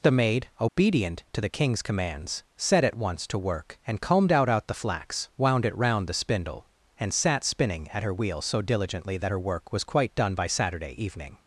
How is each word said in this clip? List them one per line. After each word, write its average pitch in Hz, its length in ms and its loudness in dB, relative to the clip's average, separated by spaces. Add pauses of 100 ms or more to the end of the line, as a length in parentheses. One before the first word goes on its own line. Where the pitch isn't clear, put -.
The 151 80 6
maid, 120 380 2 (100)
obedient 117 640 2 (100)
to - 80 -2
the 107 100 -2
king's 127 320 -2
commands, 90 600 -4 (140)
set - 300 4
at - 100 0
once 95 300 -4
to - 120 -4
work 92 480 -4
and 110 140 -4
combed 185 320 4
out 139 160 4
out 113 200 0
the - 120 -6
flax, - 560 -6
wound 127 300 4
it 104 100 0
round 107 320 2
the 87 60 -4
spindle, 82 540 -2 (300)
and 101 140 -2
sat 147 320 2
spinning 85 480 -2
at 107 120 -4
her 98 100 -2
wheel 92 260 -2
so 107 220 -2
diligently 95 560 -2
that 95 140 -2
her 95 100 0
work 90 340 -4
was 101 100 -2
quite 139 300 0
done 98 220 0
by 90 100 -2
Saturday 87 480 -4 (100)
evening. 90 320 -10 (120)